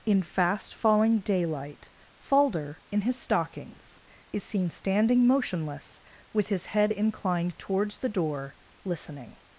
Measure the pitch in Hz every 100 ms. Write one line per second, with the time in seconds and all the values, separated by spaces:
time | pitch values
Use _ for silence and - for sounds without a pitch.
0 | - 202 180 - 175 202 - - 220 214
1 | 220 226 185 190 170 147 147 - - -
2 | - _ - 277 285 185 147 156 _ 202
3 | 202 247 - 190 160 - - - - -
4 | - - - 208 - 202 175 - 190 196
5 | 226 247 240 269 - 175 151 143 - -
6 | - - - 214 202 185 - 214 208 208
7 | 220 - 185 175 175 - - 190 208 -
8 | 254 208 160 143 139 - - - 190 170
9 | - 143 113 - -